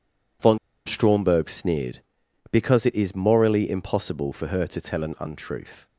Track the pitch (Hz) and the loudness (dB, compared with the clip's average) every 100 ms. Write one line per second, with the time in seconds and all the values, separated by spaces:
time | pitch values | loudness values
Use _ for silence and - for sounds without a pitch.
0 | _ _ _ _ 113 110 _ _ - - | _ _ _ _ 4 4 _ _ -8 0
1 | 110 104 90 85 78 - 90 78 64 - | 2 4 4 2 0 -4 -2 -2 -4 -10
2 | _ _ _ _ - 113 - 123 123 107 | _ _ _ _ -2 0 2 2 2 0
3 | 95 95 98 113 110 107 104 92 - 101 | -4 0 2 4 4 2 -2 -4 -4 -4
4 | - 73 71 - 80 92 82 87 - 85 | -4 -6 -6 -6 -4 -2 -4 -6 -6 -6
5 | 78 76 78 73 - 60 50 - _ | -6 -8 -10 -12 -10 -10 -12 -20 _